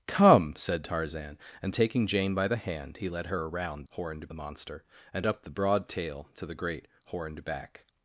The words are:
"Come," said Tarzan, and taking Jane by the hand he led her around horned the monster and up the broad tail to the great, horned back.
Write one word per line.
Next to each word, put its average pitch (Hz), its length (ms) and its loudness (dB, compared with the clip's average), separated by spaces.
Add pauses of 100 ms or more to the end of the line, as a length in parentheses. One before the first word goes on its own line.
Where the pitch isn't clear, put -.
"Come," 113 500 8
said 85 260 -2
Tarzan, 80 540 -4 (240)
and 95 140 -4
taking 113 320 2
Jane 98 260 0
by 95 140 2
the 117 100 0
hand 76 400 -8
he 92 120 -4
led 85 180 -6
her 87 160 -2
around 80 460 -6
horned 80 420 -8
the 80 100 -10
monster 73 460 -10 (260)
and 95 140 -4
up - 160 0
the 90 80 -16
broad 98 400 0
tail 76 460 -6
to - 100 -8
the 78 100 -8
great, 85 320 -6 (160)
horned 80 400 -8
back. - 400 -8 (200)